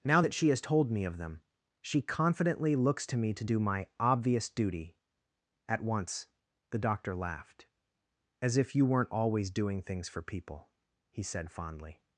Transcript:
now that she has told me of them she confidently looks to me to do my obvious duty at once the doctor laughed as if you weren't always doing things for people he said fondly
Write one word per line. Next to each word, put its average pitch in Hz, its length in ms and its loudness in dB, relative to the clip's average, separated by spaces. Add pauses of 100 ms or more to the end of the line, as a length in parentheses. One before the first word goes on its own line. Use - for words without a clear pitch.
now 151 180 6
that 165 140 4
she 160 160 4
has 135 120 2
told 151 320 2
me 101 140 0
of 85 120 -4
them 82 260 -8 (380)
she - 200 0
confidently 165 760 0
looks 135 320 2
to 127 100 -2
me 110 160 2
to 110 120 -6
do 110 180 2
my 98 280 0 (100)
obvious 120 520 2
duty 87 460 -4 (720)
at 113 140 -2
once 107 460 -4 (420)
the 120 80 -4
doctor 104 360 -2
laughed 87 520 -8 (760)
as 123 160 0
if 131 160 0
you 139 120 6
weren't 127 260 2
always 110 380 0
doing 98 320 -2
things 92 260 -6
for 85 140 -8
people - 480 -10 (400)
he 104 120 -8
said 87 280 -6
fondly 80 500 -10 (180)